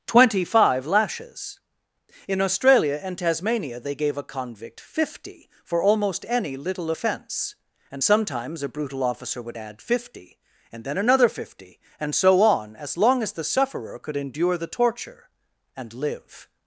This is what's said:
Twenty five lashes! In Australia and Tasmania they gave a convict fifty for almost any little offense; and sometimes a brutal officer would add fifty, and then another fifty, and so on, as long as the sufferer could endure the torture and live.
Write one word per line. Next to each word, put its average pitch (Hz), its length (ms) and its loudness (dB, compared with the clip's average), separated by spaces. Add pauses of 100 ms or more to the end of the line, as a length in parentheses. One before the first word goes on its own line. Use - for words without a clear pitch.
Twenty 226 380 6
five 151 420 4
lashes! 170 720 -2 (680)
In 190 140 0
Australia 190 600 4
and 185 160 -6
Tasmania 170 640 -2
they 139 160 -4
gave 143 220 0
a 139 60 -6
convict 117 580 -8
fifty - 680 -6 (140)
for 170 180 -2
almost 202 460 2
any 190 300 -2
little 160 340 -4
offense; - 640 -4 (380)
and 135 120 -6
sometimes 156 600 0
a 139 80 -4
brutal 135 340 -4
officer 123 380 -4
would 113 160 -8
add 107 240 -12
fifty, - 560 -4 (340)
and 117 140 -10
then 143 100 -4
another 240 320 4
fifty, 95 520 -8 (200)
and 147 160 -4
so 190 260 6
on, 113 340 2
as 143 200 -10
long 240 260 2
as 208 120 -6
the 160 100 -6
sufferer 123 560 -2
could 143 160 -6
endure 143 400 0
the 160 120 -6
torture 220 640 -4 (460)
and 117 160 -10
live. 127 560 -6 (180)